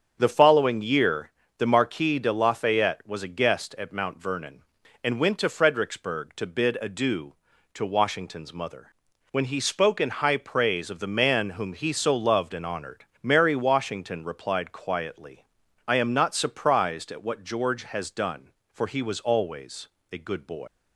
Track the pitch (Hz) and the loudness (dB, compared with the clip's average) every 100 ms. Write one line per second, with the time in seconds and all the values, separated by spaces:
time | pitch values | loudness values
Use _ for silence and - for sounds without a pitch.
0 | _ _ 117 - 151 151 135 113 107 139 | _ _ 0 8 8 8 4 0 0 2
1 | 104 76 76 _ _ _ 120 120 117 - | 2 0 -8 _ _ _ 4 4 4 0
2 | 160 147 117 107 113 117 117 110 104 82 | -2 0 0 2 2 2 0 2 2 -2
3 | 104 104 95 90 120 95 - - 98 101 | -8 -8 -8 0 2 2 -4 -12 -10 -6
4 | 95 - 95 92 76 69 _ _ - _ | -6 -6 -6 -6 -8 -16 _ _ -20 _
5 | 123 120 170 208 175 - 156 123 101 - | -4 0 0 0 -4 4 2 4 -4 -4
6 | 95 80 71 - 98 85 120 113 110 95 | -6 -6 -8 -8 -6 0 0 0 -8 -2
7 | 131 95 73 _ _ _ _ - 101 101 | -2 -2 -6 _ _ _ _ -8 -2 2
8 | 104 - 90 85 76 85 82 65 - _ | 2 -2 -12 -12 -14 -10 -10 -10 -20 _
9 | _ _ _ 135 131 143 - - 202 208 | _ _ _ -4 -2 -2 -4 2 2 4
10 | 139 - 147 143 - 127 117 90 82 90 | -4 0 0 0 0 2 2 0 -6 -8
11 | 98 104 131 123 104 87 98 87 156 143 | -4 2 2 2 0 -6 -8 -4 -6 0
12 | 156 131 113 107 85 87 85 85 69 67 | 0 2 4 2 2 -6 -6 -8 -10 -16
13 | - _ 120 151 165 139 123 135 - 101 | -20 _ 2 4 4 2 2 2 0 -8
14 | 87 87 80 82 - 95 87 - - 90 | -8 -8 -8 -6 -2 -2 -4 -10 -4 -4
15 | 80 - 73 65 _ _ _ _ - 123 | -4 -10 -20 -20 _ _ _ _ -2 0
16 | 120 127 160 - 151 - 151 127 92 82 | 2 0 0 0 -6 -2 2 2 2 -4
17 | - 80 107 110 92 117 127 120 - 104 | -12 -10 -8 -8 -8 -4 -2 -4 -6 -8
18 | 90 - 98 71 - _ _ - 113 139 | -8 -4 -4 -6 -16 _ _ -6 -4 -2
19 | 113 98 120 117 90 76 65 - - _ | -4 -4 0 0 0 -8 -14 -16 -18 _
20 | _ 85 82 92 71 80 62 _ _ | _ -14 -8 -8 -8 -12 -12 _ _